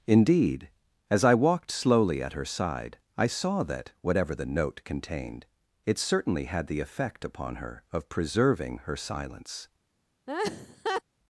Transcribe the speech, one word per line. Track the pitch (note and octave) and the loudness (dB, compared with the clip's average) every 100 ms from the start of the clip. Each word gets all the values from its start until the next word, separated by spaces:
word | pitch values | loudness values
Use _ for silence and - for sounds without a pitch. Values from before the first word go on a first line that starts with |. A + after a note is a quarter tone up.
| - | 8
Indeed, | A2 A2 F3 F#2+ C2+ - _ _ _ _ | 8 8 6 4 0 -10 _ _ _ _
as | G#2 | 4
I | B2 | 6
walked | A#2+ D3 F3 - | 6 4 2 -4
slowly | - C3+ A#2 G2 C#2 | -2 4 4 4 0
at | C2 | -4
her | C#2+ | -6
side, | C#2 - F2+ B1+ A#1 - _ - | -8 -4 -4 -4 -10 -16 _ -2
I | A#2 | -2
saw | - F#3 G3 | 0 -2 -2
that, | D2 C2 - _ | -2 -6 -8 _
whatever | - F2+ D#2+ | 0 0 0
the | C#2 | -4
note | C2 D2+ C#2+ - | -2 0 0 -4
contained, | - C#2+ - D#2 B1 A#1 - _ _ _ | -8 -6 -4 -8 -8 -12 -18 _ _ _
it | - G#2+ | -2 -2
certainly | - F#3+ - D#2+ | 0 -2 0 -2
had | C#2 F2+ D#2 | -2 -4 -4
the | D2+ | -6
effect | C#2 - B2+ - | -6 -6 -8 -6
upon | - - C2 B1 | -12 -8 -10 -8
her | A#1+ A#1 _ | -12 -14 _
of | E2+ - | -8 -6
preserving | - D#2+ F#2+ C3+ F#2+ C2 A#1+ | -4 0 2 2 2 -4 -8
her | - | -8
silence. | C#2+ - C#2+ C#2 B1 - - - _ _ _ _ _ - D#4 G#4 - - - - F#4+ _ _ _ | -8 -8 -8 -8 -12 -16 -16 -18 _ _ _ _ _ -10 -6 -6 -6 -18 -8 -6 -6 _ _ _